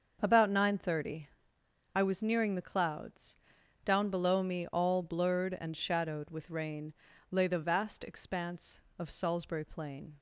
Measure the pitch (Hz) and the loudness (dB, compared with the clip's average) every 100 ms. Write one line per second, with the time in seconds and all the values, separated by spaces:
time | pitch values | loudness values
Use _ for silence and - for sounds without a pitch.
0 | _ _ 196 226 208 202 202 202 - 160 | _ _ 6 6 6 4 4 2 0 -2
1 | 143 160 147 _ _ _ _ _ _ 196 | -2 -8 -12 _ _ _ _ _ _ 0
2 | 196 185 220 233 214 185 - 196 170 151 | 2 2 2 2 2 -2 -2 0 0 -2
3 | - - - - _ _ _ _ - 196 | -10 -14 -16 -16 _ _ _ _ 0 2
4 | 208 185 180 190 185 180 170 170 180 185 | 2 2 4 4 2 -2 -2 0 2 2
5 | 170 165 180 180 185 180 160 156 - 170 | 0 0 2 2 0 -4 -6 -6 0 0
6 | 160 151 147 160 - 160 156 151 151 - | 0 -4 -6 -10 -6 -6 -4 -6 -10 -14
7 | - - _ 185 185 170 156 180 214 - | -20 -20 _ 0 2 2 2 0 0 -8
8 | - - - 180 175 175 - - _ - | -8 -10 -6 -4 -4 -6 -8 -10 _ -10
9 | 165 - 170 170 - 160 151 - 147 139 | -4 -2 0 -2 -2 -6 -6 -8 -8 -8
10 | 147 147 | -14 -16